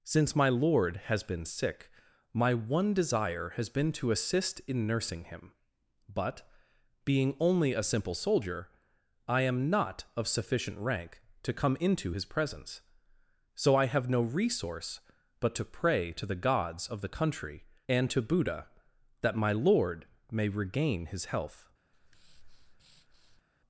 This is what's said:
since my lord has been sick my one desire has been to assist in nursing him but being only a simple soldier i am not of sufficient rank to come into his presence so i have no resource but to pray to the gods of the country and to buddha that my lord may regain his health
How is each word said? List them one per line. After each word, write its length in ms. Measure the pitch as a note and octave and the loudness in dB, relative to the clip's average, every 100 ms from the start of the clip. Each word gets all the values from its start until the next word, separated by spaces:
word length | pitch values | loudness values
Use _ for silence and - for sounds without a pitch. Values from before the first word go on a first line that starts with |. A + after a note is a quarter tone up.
since 320 | - D#3 D3 | 2 4 4
my 140 | D3+ C3+ | 4 4
lord 480 | B2 D#3 D3 F2 F2 - | 4 4 4 2 -2 -2
has 140 | G#2+ | -2
been 240 | - F2 | -2 -6
sick 460 | E2 - G2+ - - - _ _ _ | -6 -4 -4 -4 -18 -20 _ _ _
my 200 | A2+ A#2+ | 0 2
one 400 | A#2+ A2 D3+ G#3 | 2 0 0 2
desire 560 | G3 D#3+ A2+ G2+ E2+ E2+ | 0 0 0 0 -2 -4
has 200 | - A2+ | -4 -2
been 220 | C3+ D#3 | 0 0
to 180 | - A#2+ | 0 0
assist 480 | G#2+ - F#3 F#3 - | 0 0 0 -2 -8
in 260 | - B2+ G#2+ | -4 -2 0
nursing 380 | A2+ - E2+ | 0 -2 -8
him 280 | E2+ E2+ F2+ _ _ _ _ _ - | -10 -14 -16 _ _ _ _ _ -8
but 400 | G2 G2 - - - _ _ _ _ | -4 -4 -6 -20 -20 _ _ _ _
being 320 | - C3+ C3 - | 2 4 2 2
only 340 | E3+ F#3 C#3+ | 2 4 2
a 100 | A2 | 0
simple 320 | G#2 A2 - | 0 0 -2
soldier 560 | - - G#3 G2 F2 F2+ _ _ _ _ _ - | -4 0 0 0 -6 -10 _ _ _ _ _ -2
i 140 | B2 | 2
am 280 | C3 B2+ C#3 | 2 2 2
not 360 | G3+ G2 - - | 2 0 -6 -8
of 120 | - A2 | -4 -2
sufficient 520 | - - B2 - F#2 | -2 0 -2 -2 -6
rank 420 | A2 G#2 E2+ - _ - | -4 -4 -6 -16 _ -8
to 180 | - - | -6 0
come 180 | C#3+ C3+ | 0 2
into 320 | F3+ F#3+ F#2 | 0 0 -2
his 160 | F#2 - | -4 -4
presence 560 | - D3+ D#2 - - _ - _ - _ _ _ | -4 -4 -6 -14 -18 _ -20 _ -20 _ _ _
so 220 | - C#3+ C3+ | 0 4 4
i 100 | C3 | 4
have 240 | C#3+ B2 | 2 2
no 100 | B2+ | 2
resource 760 | A#2 D3 A#3 - E2+ E2+ - - _ _ _ _ | 2 0 0 -2 -6 -8 -10 -14 _ _ _ _
but 160 | A#2 - | -2 -2
to 80 | |
pray 460 | A2 - E3+ B2+ E2+ | -8 0 2 2 0
to 120 | - G2 | -6 -6
the 140 | F#2 | 0
gods 480 | B2 B2+ E2+ E2+ - | 2 2 0 -6 -8
of 120 | A2 | -6
the 140 | G2 | -6
country 500 | - D#3+ - D2+ D2+ - _ - | 0 -2 -2 -10 -12 -18 _ -2
and 220 | B2+ B2+ | 0 2
to 120 | C3+ | 0
buddha 460 | A2 F3 G2+ D2+ - - _ _ _ _ | 2 0 2 -4 -10 -20 _ _ _ _
that 160 | A#2 A2 | -2 2
my 160 | G#2+ | 2
lord 560 | G#2+ D3+ G3 F2+ E2 - _ _ | 2 4 4 2 -4 -14 _ _
may 200 | A2 G#2 | -2 -2
regain 580 | G2+ F#2+ C3 D#3 F2+ E2 | -2 -2 0 0 -2 -4
his 200 | F#2 - | -8 -4
health 420 | A2+ D2+ - - _ _ _ - - - - - - - - - - _ - _ - _ _ | -4 -4 -12 -20 _ _ _ -20 -20 -20 -20 -20 -20 -20 -20 -20 -20 _ -20 _ -20 _ _